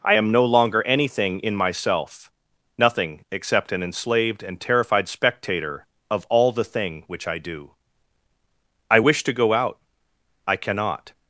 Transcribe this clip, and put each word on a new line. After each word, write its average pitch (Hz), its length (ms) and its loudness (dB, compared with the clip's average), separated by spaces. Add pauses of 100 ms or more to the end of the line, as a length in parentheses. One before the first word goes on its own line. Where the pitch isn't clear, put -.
I 101 120 2
am 107 160 2
no 123 140 6
longer 117 400 4
anything 120 540 0
in 104 160 -4
myself, 92 760 -2 (460)
nothing 98 540 0
except 101 420 -2
an 90 100 -4
enslaved 113 600 -4
and 92 180 -12
terrified 113 480 0
spectator 80 800 -4 (220)
of 101 200 -4
all 120 240 2
the 110 120 -4
thing 85 420 -6
which 87 200 -10
I 85 120 -6
do. 78 320 -12 (1160)
I 113 120 6
wish 143 260 2
to 139 80 -2
go 120 220 2
out; 117 240 -2 (680)
I 95 100 0
cannot. 101 560 -6 (180)